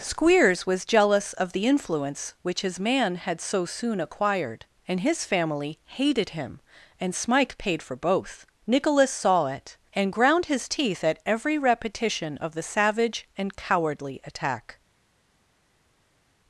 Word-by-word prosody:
Squeers 320 - +5
was 185 -1 -1
jealous 205 -2 +4
of 185 0 -3
the 185 +6 -1
influence 155 - -1
which 180 0 -3
his 185 -2 -4
man 230 -3 +1
had 175 -2 -5
so 190 -3 -2
soon 225 -2 -3
acquired, 175 - -2 0.2
and 180 +1 -2
his 330 - 0
family 155 -5 -2
hated 265 -7 0
him, 155 -9 -9 0.4
and 185 0 -3
Smike 255 +7 +2
paid 175 -7 -2
for 130 - -9
both. 165 +9 -2 0.2
Nicholas 275 +3 +4
saw 185 -9 +3
it, 135 +1 -9 0.2
and 195 0 0
ground 280 - +4
his 270 -6 -2
teeth 215 - -1
at 160 0 +1
every 300 +9 0
repetition 225 - -1
of 165 -1 -7
the 165 - -5
savage 215 +5 +1
and 195 0 -6
cowardly 150 -7 -2
attack. - - -6
195 Hz, 140 wpm, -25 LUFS, 165-235 Hz, 0.4 s, Squeers